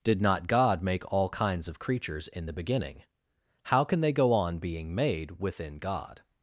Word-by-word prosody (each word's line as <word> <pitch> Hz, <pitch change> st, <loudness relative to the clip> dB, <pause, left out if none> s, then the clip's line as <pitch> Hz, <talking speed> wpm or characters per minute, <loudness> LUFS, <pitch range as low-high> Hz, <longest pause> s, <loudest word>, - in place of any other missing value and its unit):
Did 110 Hz, -3 st, +3 dB
not 95 Hz, -4 st, +2 dB
God 115 Hz, -5 st, +5 dB
make 90 Hz, -1 st, -2 dB
all 95 Hz, -1 st, +3 dB
kinds 90 Hz, -7 st, -1 dB
of 80 Hz, -1 st, -10 dB
creatures 85 Hz, -12 st, -4 dB
in 85 Hz, -2 st, -9 dB
the 85 Hz, -, -7 dB
beginning? 90 Hz, -2 st, -3 dB, 0.6 s
How 130 Hz, +2 st, +4 dB
can 170 Hz, +4 st, +1 dB
they 155 Hz, -2 st, +3 dB
go 135 Hz, -4 st, +5 dB
on 85 Hz, -7 st, +2 dB
being 80 Hz, -1 st, -6 dB
made 90 Hz, -, -1 dB
within 85 Hz, -6 st, -6 dB
God? -, -, -6 dB
95 Hz, 185 wpm, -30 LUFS, 85-115 Hz, 0.6 s, God